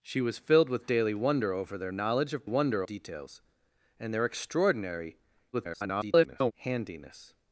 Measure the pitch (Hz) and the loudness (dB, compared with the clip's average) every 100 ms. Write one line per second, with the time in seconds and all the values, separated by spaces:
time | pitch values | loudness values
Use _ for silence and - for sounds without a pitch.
0 | - 139 120 113 - 156 143 123 - 117 | -4 -2 -2 -4 4 6 6 0 2 2
1 | 110 104 127 143 104 92 92 98 92 95 | 2 0 0 2 0 -2 -4 -6 -4 -2
2 | 104 123 143 147 - 123 147 104 92 101 | 0 0 0 -4 -2 0 2 0 -2 -8
3 | - 78 69 - _ _ _ _ _ _ | -10 -12 -12 -18 _ _ _ _ _ _
4 | 113 110 117 - - 160 196 127 95 85 | -6 -2 -2 -4 -4 2 2 2 -4 -6
5 | 82 - _ _ _ 123 - - 101 98 | -8 -12 _ _ _ -6 -6 -8 -4 -2
6 | 104 165 160 - 127 - 127 123 104 80 | 4 4 4 0 -2 -2 -6 -4 -6 -10
7 | 69 - - _ _ | -16 -20 -20 _ _